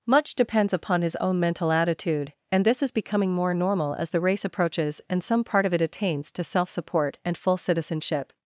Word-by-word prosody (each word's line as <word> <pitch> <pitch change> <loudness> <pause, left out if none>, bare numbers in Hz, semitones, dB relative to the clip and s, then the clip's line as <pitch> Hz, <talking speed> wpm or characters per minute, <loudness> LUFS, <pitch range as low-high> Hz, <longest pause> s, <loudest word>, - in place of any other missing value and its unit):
Much 290 +5 +4
depends 220 -5 +2
upon 180 0 +1
his 170 -1 -1
own 185 -1 0
mental 170 -1 +1
attitude, 160 -3 0 0.2
and 190 +1 +3
this 240 +5 +3
is 275 -3 0
becoming 205 -3 0
more 180 0 +1
normal 175 -4 0
as 165 0 -4
the 170 - +1
race 185 +3 +1
approaches 165 -5 -1
and 180 -1 -1
some 230 +4 +1
part 200 -3 +2
of 190 - 0
it 170 - +2
attains 165 -3 -2
to 175 - -4
self 180 +1 0
support 160 -4 -2
and 175 -1 -2
full 185 -1 +2
citizenship. 165 -5 -2
180 Hz, 205 wpm, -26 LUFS, 165-195 Hz, 0.2 s, Much